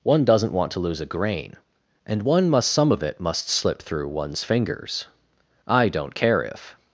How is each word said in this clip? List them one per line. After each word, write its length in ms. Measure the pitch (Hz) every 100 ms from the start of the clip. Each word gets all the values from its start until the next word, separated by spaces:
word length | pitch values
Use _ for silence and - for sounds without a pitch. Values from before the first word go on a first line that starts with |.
One 220 | - 151
doesn't 280 | 117 110 110
want 180 | 90 78
to 80 | 95
lose 200 | 87 80
a 60 |
grain. 500 | 76 82 104 87 60 - _ _ _ _
And 180 | - 107
one 280 | 110 170 185
must 220 | 135 -
some 200 | - 147
of 120 | 104
it 160 | 76 -
must 300 | 87 82 -
slip 320 | - 95 73
through 260 | - 78 73
one's 380 | 76 73 71 -
fingers." 640 | 117 110 - - - - _ _ _ _ _ -
"I 220 | 123 113
don't 240 | 80 71
care 280 | - 117 98
if 360 | 57 - - - _